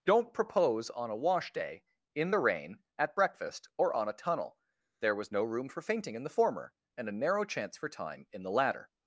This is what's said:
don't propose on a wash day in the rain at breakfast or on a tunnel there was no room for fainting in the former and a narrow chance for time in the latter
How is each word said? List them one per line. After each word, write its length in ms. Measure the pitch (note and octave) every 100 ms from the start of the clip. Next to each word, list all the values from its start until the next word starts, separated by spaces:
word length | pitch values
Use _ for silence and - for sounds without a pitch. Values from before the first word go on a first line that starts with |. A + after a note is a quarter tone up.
don't 300 | - A3+ A#3
propose 560 | - - G3 D#3+ A2+ A2+
on 220 | - A#2
a 40 |
wash 380 | G#2+ D#3 F3+ -
day 300 | - D2+ D#2+ _ _ _
in 160 | D3 E3+
the 100 | G3+
rain 400 | A#2+ E2+ D2 G2+ _ -
at 200 | D3+ -
breakfast 540 | F#3+ - D#2+ - - -
or 180 | F3+ A#2+
on 120 | G#2+
a 60 |
tunnel 440 | G#2+ F3 D#3+ C#2+ _ _ _ _ _
there 160 | A2 G#2
was 160 | G#2
no 100 | G2+
room 280 | A2+ A#2 C3+
for 120 | -
fainting 320 | D#3+ A3+ D3+
in 100 | A2+
the 60 | C#3+
former 440 | - A3+ F#2+ B1 _ _ -
and 140 | A2
a 20 |
narrow 320 | G#2 D3+ G3+
chance 320 | G3+ - G2+ -
for 140 | D3+
time 380 | - D#2+ C2+ -
in 120 | G2
the 80 | F#2
latter 380 | A2 C3 - - _